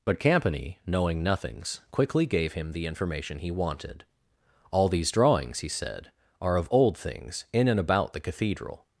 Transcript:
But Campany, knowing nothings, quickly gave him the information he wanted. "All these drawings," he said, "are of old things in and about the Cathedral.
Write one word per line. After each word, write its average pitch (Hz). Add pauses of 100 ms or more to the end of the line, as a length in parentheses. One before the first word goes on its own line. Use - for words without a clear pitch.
But 98
Campany, 95
knowing 87
nothings, 85 (100)
quickly 156
gave 82
him 80
the 80
information 78
he 87
wanted. 85 (680)
"All 95
these 85
drawings," 98
he -
said, - (300)
"are 90
of 85
old 123
things -
in 123
and 113
about 92
the 92
Cathedral. - (160)